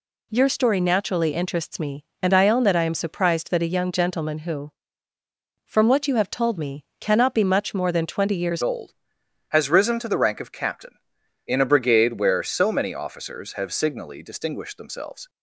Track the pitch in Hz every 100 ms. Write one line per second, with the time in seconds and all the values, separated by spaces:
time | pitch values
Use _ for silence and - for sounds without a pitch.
0 | _ _ _ 214 269 - 240 196 180 185
1 | - 175 160 160 180 170 - - 151 139
2 | _ _ 185 190 196 240 233 175 165 165
3 | 160 - 185 165 - 170 170 180 180 180
4 | 175 175 151 156 165 151 147 _ _ _
5 | _ _ _ _ _ _ _ 214 220 277
6 | 285 247 196 - 233 180 143 143 _ _
7 | - 214 254 233 190 190 - 190 180 170
8 | 160 - 196 185 175 170 226 170 - _
9 | _ _ _ _ _ 156 139 170 208 233
10 | 226 175 113 107 127 - 123 - - _
11 | _ _ _ _ - 127 131 143 123 113
12 | 117 110 98 92 85 - 202 170 101 71
13 | 73 71 - 60 101 - 98 - 156 123
14 | 78 71 85 104 160 123 80 - - -
15 | 50 - - _